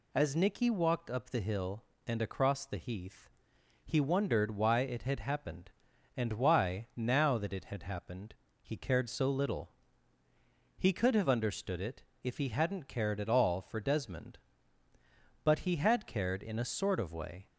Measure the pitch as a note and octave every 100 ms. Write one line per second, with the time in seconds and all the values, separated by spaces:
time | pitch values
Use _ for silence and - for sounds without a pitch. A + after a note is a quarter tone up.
0 | _ C#3 D3 D3 G3 - A#3+ G#3 E3 E3
1 | - B2 - B2 G2 G2+ F#2 G#2+ _ _
2 | - A2+ A2 - C3+ C#3 - G2 - G#2+
3 | F#2 - - _ _ _ _ _ - D#3
4 | C#3 F3+ G3+ A2+ G#2 G2+ A2 A#2+ C3+ A#2+
5 | B2+ C#3 A2 D3 - E2 F2 _ _ _
6 | _ - A#2+ G#2+ C3+ D#3+ F2+ F#2 A#2 -
7 | A2+ C3+ D3+ A#2 G2+ F#2+ - G2+ F#2 F#2
8 | - F#2 G#2 - _ _ - G#2+ - B2+
9 | B2 - C3+ C3+ C#3 D#2+ - _ _ _
10 | _ _ _ _ _ _ _ - F#3+ F#3
11 | A#3+ A3 D#3 A#2+ G#2+ - - F2 G2+ -
12 | - _ B2+ - C3+ A2+ E3 F#3+ C#3+ A#2+
13 | G#2+ G#2 G#2+ B2 G2+ F2 - A2 G#2 D3
14 | A#2 E2 F#2 - _ _ _ _ _ _
15 | _ _ - _ - D#3 F#3 E3 F3+ A#3+
16 | - A2 F#2 F#2+ A2+ A2 A#2 - G3 E3+
17 | E2+ E2 D#2+ F#2 -